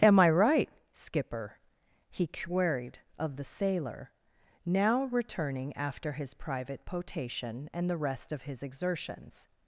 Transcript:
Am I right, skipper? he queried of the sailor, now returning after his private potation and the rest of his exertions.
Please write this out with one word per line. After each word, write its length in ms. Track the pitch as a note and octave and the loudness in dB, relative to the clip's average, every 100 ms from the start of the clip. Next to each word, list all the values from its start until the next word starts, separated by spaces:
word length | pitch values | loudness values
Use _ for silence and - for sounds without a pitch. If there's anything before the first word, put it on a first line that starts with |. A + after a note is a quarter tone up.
Am 160 | G#3+ G3 | 8 8
I 120 | F3 | 8
right, 360 | D#3+ A3+ D#4 - _ _ | 8 6 4 2 _ _
skipper? 640 | - - D3+ - A#2 G#2 - _ _ _ _ _ | -8 -2 -2 -2 -6 -8 -12 _ _ _ _ _
he 160 | - | -4
queried 760 | E3 - E3+ F3+ F3+ C3 B2 - _ - | -4 -2 -2 0 2 0 -4 -14 _ -4
of 160 | D#3 | -4
the 80 | C3+ | -4
sailor, 680 | C#3+ - G3 F#3 C3+ - C3 _ _ _ _ _ | -8 -2 0 0 -2 -6 -12 _ _ _ _ _
now 400 | E3+ F#3 G#3 B3 | 0 2 4 2
returning 720 | C4+ A#3+ A#3 - D3 C3+ C3 - | 2 -2 -2 -4 -2 -2 -6 -4
after 360 | C#3+ - D3+ | -6 -4 -6
his 200 | C3+ C#3 | -4 -8
private 520 | - - C3 C3 C3+ | -8 -6 -4 -4 -8
potation 840 | - F3 - F3+ B2 - A#2 A#2 D3 | -4 -6 -4 -6 -4 -4 -6 -6 -6
and 160 | E3+ F3+ | -2 -2
the 140 | E3+ | 0
rest 320 | D3 C3+ - | -2 -2 -6
of 120 | D3 | -8
his 200 | C#3+ B2+ | -6 -8
exertions. 840 | C#3 C3 F3+ F3 - - - - - _ | -10 -4 -4 -2 -6 -10 -12 -18 -20 _